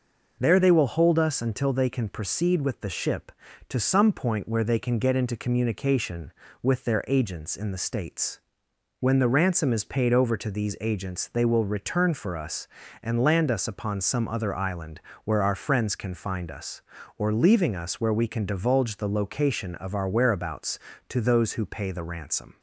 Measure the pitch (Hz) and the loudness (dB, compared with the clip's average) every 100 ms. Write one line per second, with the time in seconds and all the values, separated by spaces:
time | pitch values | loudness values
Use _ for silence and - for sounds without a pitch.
0 | _ _ _ _ 131 185 185 165 139 - | _ _ _ _ 4 6 8 6 4 4
1 | 170 160 160 - 117 104 139 131 131 - | 4 4 2 0 -4 0 0 2 0 0
2 | 110 - 101 - 175 175 135 - 98 - | -4 -4 -6 0 0 2 0 -4 -6 -4
3 | - 95 - _ - - - 123 - 190 | -2 -2 -6 _ -20 -20 -4 -2 2 4
4 | 220 - 123 107 - 113 110 113 - 117 | 4 2 0 -2 0 0 2 0 0 0
5 | 127 131 123 117 127 123 120 107 139 135 | 2 2 0 -2 0 0 0 0 0 0
6 | - 85 78 _ - - 127 127 - 110 | 0 -8 -10 _ -20 -4 0 0 0 0
7 | - 135 107 85 78 - 104 92 - 113 | 2 0 0 -4 -8 -6 -4 -4 -4 -4
8 | 87 - - - _ _ _ _ _ _ | -6 -6 -6 -8 _ _ _ _ _ _
9 | 127 135 127 135 185 175 143 113 - 135 | 2 4 4 4 2 2 0 0 -2 0
10 | 123 123 123 113 110 101 104 95 113 104 | 2 4 2 0 -2 -2 -4 -2 -2 -2
11 | 95 90 - 117 120 117 104 104 - 175 | -4 -8 -6 0 2 2 0 -4 -2 0
12 | 180 156 98 85 78 - - - - - | 0 0 -4 -6 -6 -10 -12 -20 -20 -10
13 | 113 117 135 165 151 107 - - 110 98 | -2 2 2 4 2 0 -4 -6 -4 -2
14 | - 123 113 110 107 78 95 87 80 80 | -2 -2 -2 -2 -2 -2 -4 -4 -8 -14
15 | - - - 107 98 95 - 131 110 - | -18 -12 0 2 2 0 0 2 2 -2
16 | 98 90 98 92 85 71 - - _ - | -6 -6 -4 -4 -6 -10 -12 -16 _ -20
17 | - _ 107 107 165 220 160 90 85 - | -20 _ 0 4 4 4 2 -2 -6 -2
18 | 113 110 117 113 101 98 110 135 120 107 | 0 0 0 -2 -4 -2 2 2 0 -2
19 | 104 104 101 - 147 - 90 87 95 101 | -2 -2 -2 -2 -2 -2 -8 -8 -6 -2
20 | 98 107 123 95 82 73 - - - - | 0 2 2 0 -4 -8 -10 -10 -14 -20
21 | _ 127 113 120 113 - 104 - 98 87 | _ -2 2 2 2 -2 -6 -4 -6 -6
22 | 85 85 73 - 58 - | -8 -10 -8 -8 -8 -20